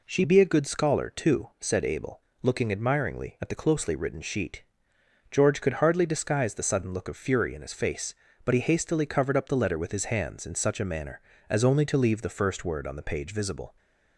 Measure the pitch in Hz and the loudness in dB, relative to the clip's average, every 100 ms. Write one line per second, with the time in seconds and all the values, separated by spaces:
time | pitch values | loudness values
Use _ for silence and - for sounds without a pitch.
0 | - - 165 190 190 156 143 - 151 107 | -4 -2 6 8 8 4 2 0 2 2
1 | 60 - 170 131 - _ - 104 64 76 | 0 -2 0 0 -2 _ -2 0 0 -2
2 | - - _ _ 123 123 117 98 120 143 | -6 -14 _ _ -2 0 -2 0 0 0
3 | 113 62 67 _ - - 151 151 - 71 | -2 -6 -10 _ -8 -2 0 2 0 -2
4 | 76 78 - 104 87 - _ _ _ _ | -4 -6 -6 -4 -6 -10 _ _ _ _
5 | _ _ _ - 143 143 135 123 160 170 | _ _ _ 4 4 4 -2 2 2 2
6 | 170 160 - 147 113 - - 98 92 90 | 0 -2 -2 0 0 -2 -2 -2 -2 -8
7 | - - - 127 80 71 67 - 104 73 | -8 -8 0 2 2 -4 -12 -4 -4 -2
8 | - - _ _ - 127 - 165 - 160 | -10 -12 _ _ 0 2 2 0 0 -2
9 | 147 - 135 139 - 135 98 80 85 101 | 0 0 2 0 0 0 2 0 -2 -4
10 | - 113 71 52 - 87 107 - 98 80 | -2 -2 -4 -8 -10 -2 -2 -2 -4 -4
11 | 69 64 _ _ _ 107 123 143 147 143 | -8 -12 _ _ _ 2 4 4 2 4
12 | 120 107 87 - 98 - 90 76 69 71 | 2 2 -4 0 -2 0 -6 -4 -6 -8
13 | - 80 73 104 98 69 60 _ _ _ | -6 -6 -4 -6 -6 -8 -12 _ _ _
14 | _ | _